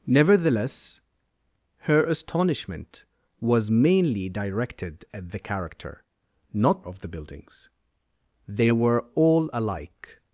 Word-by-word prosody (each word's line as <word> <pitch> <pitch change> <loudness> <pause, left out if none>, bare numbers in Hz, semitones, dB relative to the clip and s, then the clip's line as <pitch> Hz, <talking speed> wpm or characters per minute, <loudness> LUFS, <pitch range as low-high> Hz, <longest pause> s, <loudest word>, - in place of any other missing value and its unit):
Nevertheless 150 - +2 0.8
her 155 0 +4
astonishment 165 +1 -4 0.3
was 115 -2 +1
mainly 130 - +2
directed 100 -4 -7
at 90 -4 -12
the 105 - -8
character, 90 -5 -9 0.5
not - - +1
of 90 +1 -14
the - - -11
buildings. 80 -3 -15 0.8
They 115 +3 +2
were 120 +1 +1
all 160 0 +3
alike! 110 -6 -7
115 Hz, 100 wpm, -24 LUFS, 100-155 Hz, 0.8 s, her